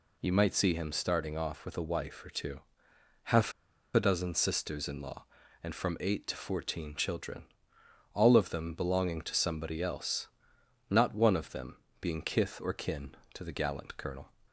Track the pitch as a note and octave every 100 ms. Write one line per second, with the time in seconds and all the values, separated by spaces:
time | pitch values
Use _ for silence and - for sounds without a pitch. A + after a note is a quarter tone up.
0 | _ _ F2+ F#2+ G#2 - G2 E2 D#2+ -
1 | - E2+ D#2 D#2 D#2 D2+ F2+ - D#2+ E2
2 | D2 - - - D2+ C#2 - _ _ _
3 | _ _ - A#2 - - _ _ _ A#2
4 | G#2 F2 F2+ F2 - - - D2 D2 C#2+
5 | C2+ - - - - - E2+ - F2+ E2+
6 | F#2 G#2 - - - F#2 - - D#2 D#2
7 | - E2+ - - - _ _ _ - -
8 | _ G2+ A2+ A#2+ - E2 E2 D#2+ F2+ F#2
9 | F#2 E2 - - F2 D#2+ D#2+ D#2+ F2+ D2
10 | - - - _ _ _ _ _ _ G#2
11 | A#2+ G#2+ A2+ F2+ - C#2 B1+ - _ _
12 | F2 D#2+ - - G2 - F#2 - - D2+
13 | C#2+ - - - E2 D2 D2 C#2+ - -
14 | C#2 C2+ C2 _ _